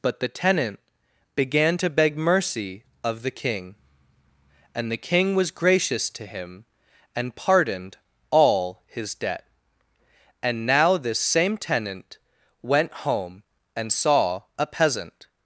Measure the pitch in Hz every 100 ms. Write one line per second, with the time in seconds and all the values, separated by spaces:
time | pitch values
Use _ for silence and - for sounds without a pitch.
0 | 123 - 123 - 185 185 117 98 _ _
1 | _ _ _ - 135 147 156 175 180 147
2 | 156 147 160 190 185 117 98 98 _ _
3 | 117 113 127 - 131 104 92 101 _ _
4 | _ _ _ _ _ _ _ 120 117 113
5 | - 175 190 190 185 - 175 185 - 117
6 | - - 104 98 90 92 113 _ _ _
7 | _ - 123 - - 190 135 92 92 -
8 | _ _ _ 156 143 98 90 95 _ -
9 | 107 - 101 90 _ _ _ _ _ _
10 | _ _ _ _ 123 113 117 139 165 185
11 | 120 110 - 165 185 214 - 135 104 95
12 | - - _ _ _ _ 120 143 175 -
13 | - 113 90 92 _ _ _ - 113 -
14 | 151 143 95 92 _ - 147 - 160 113
15 | 87 _ - _